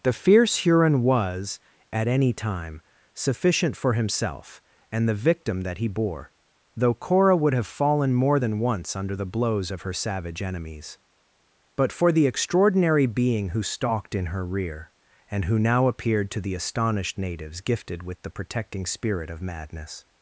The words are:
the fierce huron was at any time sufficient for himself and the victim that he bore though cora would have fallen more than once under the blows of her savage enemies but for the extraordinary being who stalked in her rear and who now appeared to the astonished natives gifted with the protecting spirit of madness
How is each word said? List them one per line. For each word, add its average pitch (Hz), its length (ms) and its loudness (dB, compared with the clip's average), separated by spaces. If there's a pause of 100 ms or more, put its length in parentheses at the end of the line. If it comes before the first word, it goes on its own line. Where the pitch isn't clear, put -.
the 127 100 2
fierce 220 440 6
huron 165 460 4
was 101 560 0 (340)
at 113 140 0
any 127 260 2
time 85 480 -6 (320)
sufficient 165 640 0
for 127 180 0
himself 107 680 -4 (300)
and 113 160 0
the 104 140 0
victim 110 400 0
that 90 160 -6
he 113 100 -2
bore 92 440 -4 (440)
though 120 200 2
cora 190 400 4
would 151 180 2
have 120 140 0
fallen 143 440 0
more 135 280 4
than 110 220 0
once 110 360 -2
under 98 180 -4
the 98 140 -4
blows 107 460 -2
of 90 100 -8
her 95 100 -6
savage 87 480 -6
enemies 82 580 -8 (760)
but 135 160 2
for 175 220 2
the 156 160 4
extraordinary 175 760 4
being 117 420 0
who 101 160 -2
stalked 113 500 -4
in 92 120 -2
her 90 200 -4
rear 87 460 -6 (400)
and 98 140 -2
who 110 120 2
now 120 300 2
appeared 107 420 0
to 110 100 -6
the 92 140 -4
astonished 104 640 -4
natives 85 420 -8
gifted 90 440 -4
with 90 180 -10
the - 80 -10
protecting 98 560 -8
spirit 90 440 -4
of 82 120 -10
madness 80 640 -10 (180)